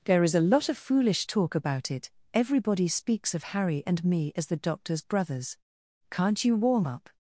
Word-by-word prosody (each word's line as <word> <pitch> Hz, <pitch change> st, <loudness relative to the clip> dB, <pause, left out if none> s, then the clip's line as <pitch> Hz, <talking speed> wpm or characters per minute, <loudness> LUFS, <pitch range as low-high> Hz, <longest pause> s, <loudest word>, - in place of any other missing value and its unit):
There 180 Hz, -4 st, +5 dB
is 170 Hz, -, +3 dB
a 175 Hz, -, +5 dB
lot 270 Hz, -, +4 dB
of 315 Hz, -7 st, -2 dB
foolish 255 Hz, -9 st, +2 dB
talk 195 Hz, -7 st, -1 dB
about 140 Hz, -4 st, -2 dB
it. 130 Hz, -2 st, -7 dB, 0.2 s
Everybody 220 Hz, -6 st, +2 dB
speaks 205 Hz, +3 st, -1 dB
of 165 Hz, -, -5 dB
Harry 180 Hz, -8 st, -2 dB
and 180 Hz, -1 st, -1 dB
me 165 Hz, -4 st, +1 dB
as 170 Hz, -3 st, -3 dB
the 170 Hz, -, -2 dB
doctor's 160 Hz, 0 st, -4 dB
brothers. 150 Hz, -10 st, -3 dB, 0.5 s
Can't 200 Hz, +6 st, 0 dB
you 240 Hz, -1 st, +5 dB
warm 230 Hz, -4 st, +2 dB
up?' 125 Hz, -2 st, -10 dB
180 Hz, 190 wpm, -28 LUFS, 160-215 Hz, 0.5 s, There